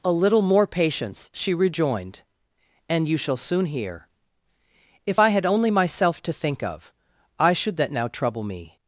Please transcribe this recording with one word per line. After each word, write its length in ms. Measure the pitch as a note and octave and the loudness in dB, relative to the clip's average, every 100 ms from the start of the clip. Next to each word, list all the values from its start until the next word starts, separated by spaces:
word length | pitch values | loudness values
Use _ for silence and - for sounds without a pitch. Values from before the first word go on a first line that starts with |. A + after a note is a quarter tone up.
"A 80 | F#3 | 0
little 300 | E3+ G3 A3 | 2 4 4
more 240 | F#3+ G3 | 4 4
patience," 640 | G3+ F3+ D#3+ - A2 - - | 2 0 0 0 -8 -8 -18
she 220 | - - | -8 -4
rejoined; 680 | E3+ F#3 E3 D3+ A2 F#2 - _ _ _ _ _ _ - | 0 0 2 0 -2 -6 -16 _ _ _ _ _ _ -4
"and 180 | E3 D#3 | -2 0
you 100 | D#3 | -2
shall 200 | - C3 | -2 -4
soon 300 | - F3+ F3+ | -2 -2 -2
hear. 400 | C#3+ G2 E2+ _ _ _ _ _ _ _ _ _ _ | -4 -6 -10 _ _ _ _ _ _ _ _ _ _
If 160 | - G3 | -2 4
I 100 | A3 | 4
had 160 | G3+ | 4
only 260 | F3+ G#3 A3+ | 2 2 2
myself 520 | G3+ F3+ - F3+ E3 | 2 0 2 0 0
to 100 | - | -8
think 300 | - D3+ C#3 | -4 -4 -4
of, 300 | G2+ D#2 - _ _ _ _ - | -6 -8 -18 _ _ _ _ 2
I 140 | E3 | 2
should 240 | F3 A3 D#3+ | 2 -2 -2
that 140 | C#3 | -2
now 160 | C3+ A#2 | 0 -4
trouble 380 | - B2 A2+ | -2 -4 -2
me. 320 | G#2 F2+ D#2+ _ | -8 -8 -12 _